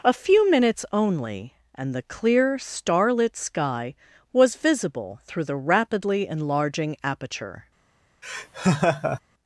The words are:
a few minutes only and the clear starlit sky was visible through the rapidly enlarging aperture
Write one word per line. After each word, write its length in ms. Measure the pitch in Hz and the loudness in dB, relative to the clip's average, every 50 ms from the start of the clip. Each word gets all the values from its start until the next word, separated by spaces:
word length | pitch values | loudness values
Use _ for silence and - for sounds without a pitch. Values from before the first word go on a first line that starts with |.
| - | 4
a 100 | 254 | 2
few 380 | 247 - - - 381 427 427 392 | 2 2 4 4 6 6 6 6
minutes 360 | 339 262 240 233 220 - - - - | 4 4 4 2 0 -2 -8 -4 -2
only 600 | 208 214 208 185 151 123 110 104 95 104 - _ _ _ _ - | 0 0 0 0 -2 -4 -6 -6 -8 -10 -14 _ _ _ _ -12
and 180 | - 131 135 123 | -8 -6 -4 -6
the 100 | 127 - | -6 -8
clear 540 | _ - - - 226 240 247 262 269 277 | _ -14 -2 0 2 4 4 2 2 -2
starlit 760 | 262 - - - - _ - 170 175 202 240 247 233 233 226 _ | -6 -8 -12 -14 -6 _ 0 2 2 2 2 2 0 0 -2 _
sky 600 | - - - - 170 147 139 127 117 117 123 139 _ _ _ _ _ _ _ | -8 -12 -8 -4 -4 -2 -2 -2 -4 -8 -8 -12 _ _ _ _ _ _ _
was 240 | - 254 254 240 - | 6 6 6 6 4
visible 640 | - - 311 311 240 - 165 - 127 104 92 101 - _ | 0 0 0 2 2 -2 -4 -4 -6 -8 -8 -12 -16 _
through 180 | - - 180 156 | -10 -6 -6 -4
the 140 | 135 143 | -4 -4
rapidly 680 | 139 131 151 175 214 226 _ 226 202 185 202 196 196 196 | -4 2 2 2 2 2 _ -4 -4 -2 -2 -2 -2 -2
enlarging 720 | - 156 156 151 147 143 147 147 147 143 - 156 151 156 _ - | -4 -4 -4 -2 0 0 0 0 0 -2 -4 -4 -4 -6 _ -6
aperture 640 | 139 139 _ 135 127 - - 110 98 87 - - _ _ _ _ _ _ _ _ _ _ _ - - - - - _ _ - - 202 156 - - 170 147 147 - 147 135 - _ _ _ _ _ | -6 -6 _ -10 -12 -10 -10 -10 -12 -12 -16 -20 _ _ _ _ _ _ _ _ _ _ _ -18 -16 -14 -16 -16 _ _ -2 0 0 2 4 2 0 0 0 -4 -4 -4 -4 _ _ _ _ _